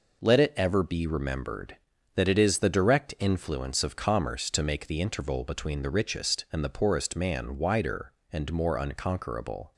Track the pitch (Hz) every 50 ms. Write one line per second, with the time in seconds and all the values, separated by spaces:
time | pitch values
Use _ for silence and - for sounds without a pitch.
0 | _ _ _ _ - 110 120 131 147 143 - - 95 90 92 98 90 - 87 85
1 | 85 78 78 71 69 67 65 65 64 58 55 50 50 - - _ _ _ _ _
2 | _ _ _ - 92 92 95 104 107 101 92 - - 98 82 95 92 107 135 143
3 | - - - _ 101 98 95 87 - - 76 65 65 67 65 - - 71 - -
4 | - 101 107 101 78 62 60 - - - - - 78 76 73 73 - - 78 76
5 | 90 107 - - 69 71 67 64 64 - 73 - - 78 73 71 69 69 76 101
6 | 113 - - - - - - - - _ - 80 73 67 - - 104 104 92 71
7 | - - - 82 90 92 80 64 58 60 67 67 78 90 104 113 87 65 50 -
8 | - - _ _ _ _ - 78 73 73 85 82 82 85 76 60 71 71 69 -
9 | - 92 92 92 - - 58 58 62 60 53 50 - - _